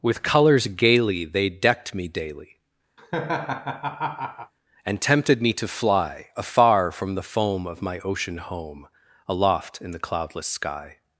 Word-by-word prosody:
With 115 -1 0
colors 150 -4 +6
gaily 100 -2 +4
they 100 +5 0
decked 120 +7 +1
me 90 -3 -6
daily, 80 -2 -10 2.3
And 100 +1 -3
tempted 145 -3 +4
me 115 -1 +4
to - - -4
fly - - -1
Afar 110 -7 +5
from 95 +2 -6
the 95 - -5
foam 100 -5 -2
of 85 +1 -11
my 90 -2 -6
ocean 95 -2 -4
home 80 -5 -11 0.4
Aloft 95 +1 0
in 90 - -11
the 85 - -11
cloudless - - -5
sky. 75 -1 -6
95 Hz, 135 wpm, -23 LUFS, 90-115 Hz, 2.3 s, colors